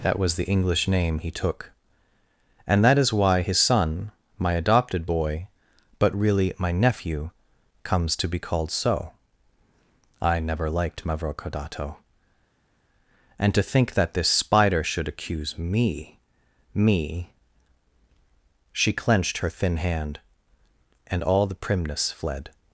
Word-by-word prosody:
"That - - 0
was 90 -3 +1
the 90 +1 -4
English 90 -4 +2
name 85 -4 +1
he 80 +1 -6
took, - - -5 0.9
and 100 +2 +4
that 135 +3 +8
is 130 -4 +4
why 95 -3 +4
his 90 +1 +1
son 85 +7 +3 0.3
my 90 -1 0
adopted 90 0 +2
boy, 80 +1 -2 0.5
but - - +3
really 100 -2 +2
my 90 -2 -1
nephew 85 -6 0 0.5
comes 85 -4 0
to 95 - -1
be 90 +1 -3
called 80 -2 -4
so. - - -1 1.1
I 85 0 +2
never 80 -1 -3
liked 85 +1 -4
Mavrocordato, 80 -2 -6 1.4
and 100 0 +2
to 100 - +4
think 125 +4 +2
that - - +1
this - - +3
Spider 100 -6 +5
should - - -2
accuse 75 -3 -7
me 90 -1 -2 0.5
me" 90 -5 0 1.4
She - - +2
clenched - - +1
her - - -2
thin 90 -3 -2
hand 80 -3 -4 0.9
and 90 -2 -3
all 95 +2 +3
the 95 - -7
primness 85 -6 -2
fled. - - -7
90 Hz, 130 wpm, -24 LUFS, 80-100 Hz, 1.4 s, that